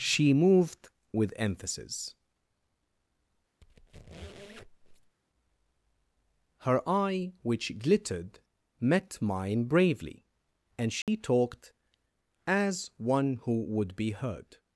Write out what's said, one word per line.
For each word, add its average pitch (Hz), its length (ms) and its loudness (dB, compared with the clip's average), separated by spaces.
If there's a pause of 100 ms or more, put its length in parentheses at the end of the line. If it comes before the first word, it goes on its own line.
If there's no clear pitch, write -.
She 147 300 4
moved 175 560 4 (240)
with 107 220 2
emphasis. 90 800 -6 (4000)
Her 131 280 2
eye 185 540 -2
which 117 380 -4
glittered 110 580 -2 (400)
met 160 420 0
mine 101 440 -2
bravely, 139 600 0 (540)
and 113 140 -2
she - 240 -4
talked 123 560 0 (760)
as 196 520 -2
one 131 440 0
who 113 220 0
would 104 320 -2
be 110 160 -2
heard. - 460 -8 (180)